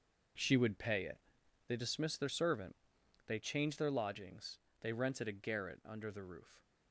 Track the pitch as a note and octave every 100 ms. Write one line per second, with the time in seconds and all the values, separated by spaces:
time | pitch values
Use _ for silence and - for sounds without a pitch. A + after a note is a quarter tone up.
0 | _ _ _ - - C3 A#2+ G2 A#2 G#2
1 | E2 - _ _ _ _ - A#2+ A#2+ -
2 | D#3 - C#3 - E3+ B2 F#2 - _ _
3 | _ _ - A2 - D3 D3+ C#3+ D3+ C3
4 | G#2 G2+ F#2 - - - _ _ A2+ A2+
5 | C3 C3+ A2 G2+ A2+ A2 F2+ - - A2
6 | G#2+ G2+ F#2+ E2+ - - _ _ _